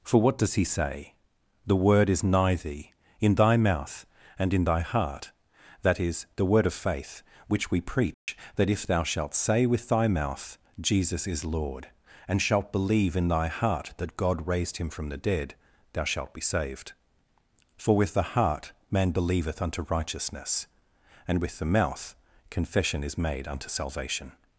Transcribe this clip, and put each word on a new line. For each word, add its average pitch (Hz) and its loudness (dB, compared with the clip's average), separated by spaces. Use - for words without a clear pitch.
For 117 4
what 131 4
does - 0
he 98 4
say? 71 -4
The 98 4
word 101 6
is 90 2
nigh 92 4
thee, 76 -10
in 101 4
thy 110 6
mouth, 95 0
and 92 0
in 92 2
thy 85 2
heart: 82 -2
that 90 4
is, 87 -2
the 98 2
word 101 6
of 87 2
faith, - -6
which 104 0
we 87 2
preach: - -2
that 98 4
if 104 -2
thou 85 2
shalt 78 -4
say 117 2
with 120 0
thy 113 4
mouth, 73 -2
Jesus 92 0
is 85 -4
Lord, 76 -4
and 98 2
shalt - 0
believe 98 2
in 87 2
thy 82 2
heart 87 -2
that 87 -8
God 90 -2
raised 90 -2
Him 85 -4
from 76 -8
the 69 -8
dead, 78 -2
thou 78 -4
shalt - -6
be - -14
saved: 69 -4
for - 2
with 101 4
the 92 0
heart 87 0
man 95 2
believeth 85 0
unto 87 -4
righteousness; - -6
and 87 2
with 85 -6
the 82 -4
mouth 85 0
confession 82 -2
is 73 -6
made 71 -2
unto 69 -8
salvation. 65 -8